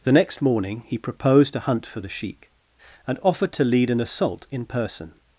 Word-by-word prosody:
The 130 - +2
next 155 +4 +5
morning 115 -4 0
he 120 - -4
proposed 135 +4 +4
to - - -4
hunt 125 -4 -2
for 110 - -10
the 100 - -11
sheik, - - -9 0.6
and 130 - -3
offered 185 0 +2
to 145 - +2
lead 125 0 +3
an 120 -1 +1
assault 115 - -2
in 125 -3 -7
person. 95 -10 -5
125 Hz, 200 wpm, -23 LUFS, 115-135 Hz, 0.6 s, next